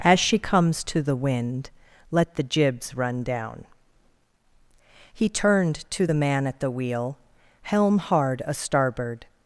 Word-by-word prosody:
As 180 +1 +7
she 220 +4 +4
comes 170 -5 +2
to 165 - -1
the 145 -2 0
wind 130 0 -3 0.4
let 170 0 +1
the 155 - -1
jibs 135 -1 0
run 125 -1 -3
down." 120 -3 -6 1.5
He 220 -1 0
turned 180 -8 +2
to 185 - +1
the 165 -2 +1
man 140 -2 +1
at 130 0 -6
the 135 -2 -1
wheel, 125 +1 -4 0.4
"Helm 205 -1 +3
hard 150 -8 0
a 150 - -3
starboard." 125 -5 -1
140 Hz, 145 wpm, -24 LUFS, 125-170 Hz, 1.5 s, As